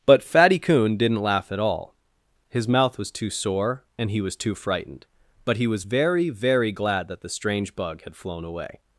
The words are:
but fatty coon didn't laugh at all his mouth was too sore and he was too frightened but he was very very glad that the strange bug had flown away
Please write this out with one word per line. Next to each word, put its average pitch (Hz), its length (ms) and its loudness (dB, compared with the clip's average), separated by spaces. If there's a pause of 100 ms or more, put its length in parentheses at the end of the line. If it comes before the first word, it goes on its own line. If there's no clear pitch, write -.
but 135 180 8
fatty 175 360 4
coon 110 380 4
didn't 117 240 2
laugh 101 300 0
at 98 80 -4
all 101 360 -2 (540)
his 117 180 -2
mouth 123 300 2
was 104 140 -8
too - 180 -6
sore 101 560 -4 (120)
and 113 140 -4
he 104 100 0
was 95 140 -4
too 104 200 -4
frightened 87 500 -6 (400)
but 117 120 0
he 117 100 0
was 107 160 -2
very 160 460 0
very 120 420 0
glad 98 360 -2
that 92 140 -12
the 85 80 -12
strange 101 460 -4
bug 82 280 -8
had 82 120 -16
flown 85 280 -10
away 82 360 -10 (180)